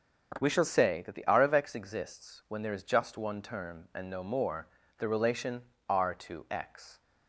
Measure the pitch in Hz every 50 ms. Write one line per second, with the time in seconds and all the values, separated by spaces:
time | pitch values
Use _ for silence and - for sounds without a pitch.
0 | _ _ _ _ _ _ - - 131 147 - 185 170 - - - 123 98 85 82
1 | 92 - 95 - - - 101 117 135 143 151 143 143 - - 117 98 95 104 101
2 | 80 - - - - - - - _ _ 107 107 107 107 104 95 92 - 127 117
3 | 117 - - 120 107 104 104 104 101 - 123 104 90 85 85 82 82 _ _ 95
4 | 92 92 95 92 92 98 120 135 120 87 78 80 80 _ _ _ _ _ _ _
5 | 113 107 110 107 113 117 120 - - 131 123 123 123 _ _ _ _ - 98 95
6 | 92 90 87 - - - 90 78 - _ - 87 - - _ - - - - _
7 | _ _ _ _ _